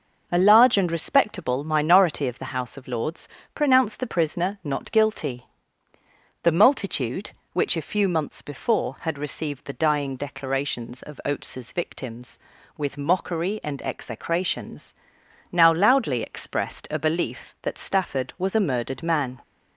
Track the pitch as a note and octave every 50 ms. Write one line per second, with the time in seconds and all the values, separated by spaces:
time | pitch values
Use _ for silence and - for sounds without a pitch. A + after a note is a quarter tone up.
0 | _ _ _ _ _ _ F3 F3 F#3 G3+ G#3+ A3+ B3 B3+ - G#3 F#3 E3+ E3 E3
1 | - - - - - - - - D#3+ - B2+ C3+ D3 D#3+ D#3 D3+ D3+ D#3 F3 G3
2 | F#3+ D#3+ - - D3 B2 A#2+ - C3+ C3 C#3 B2+ B2 B2 - C3+ B2+ B2+ B2+ A2+
3 | A#2 D#3 - - - - - - - _ _ - D4+ C#4 C4 C4 B3+ - - -
4 | C4 A3+ - F3+ E3 D3+ - F3 F3 F#3+ G#3 - - D3 C#3 - - - - A3
5 | A3 A3 - - - C#3 B2 B2 - _ _ _ _ _ _ _ _ _ _ _
6 | _ _ _ _ _ _ _ _ - E3+ D#3 F3 G3+ C4 C#4 - - - - -
7 | C3 A2+ B2 F3+ G#3 - - _ _ _ _ F3+ - - - E3 - - - G#3
8 | G3+ F#3+ F3 D#3+ D3+ - - - - - C#3+ - - - A3+ E3+ A#2 B2 C#3 -
9 | - E3 D3 C#3+ D3 D3 - - D#3+ D3+ C#3+ - _ - C3 _ D#3+ D#3 D3+ D3
10 | C#3+ C3+ C3+ B2+ - C#3 _ - - C3 C3+ C3+ C#3+ - - B2+ A#2 B2 B2+ -
11 | - - D3 - - - C#3+ - - - - C3 A#2+ - - - - _ - -
12 | C3+ A#2+ A2+ A#2+ A#2+ - - - _ _ _ - - - _ - D3 C3+ - D3
13 | C#3+ D3+ F#3 F3+ - - F3+ D#3+ E3+ F#3 G#3+ - - D3+ C#3+ B2+ - - - -
14 | - - A2+ - - - E3 F3 F#3 - - B2 G#2+ A2+ - - - - - _
15 | _ _ _ _ _ _ _ _ _ _ - F3 E3 E3 D#3+ E3 F#3+ A3+ C4+ C#4
16 | G#3+ D#3 C3 A#2+ G#2+ - - - - - - A#2 G2+ - - - - - D3+ D3
17 | C#3 D#3 D#3+ F3 D#3+ A2+ A2+ - - - _ _ - - - - - - - F#3+
18 | F3+ - - C3+ B2+ - - _ F3+ F#3+ - A3 G3+ D3+ C3 A#2+ A#2+ - C3+ C3
19 | - E3+ E3 D3+ C#3 B2 B2+ B2+ - _ _ _ _ _ _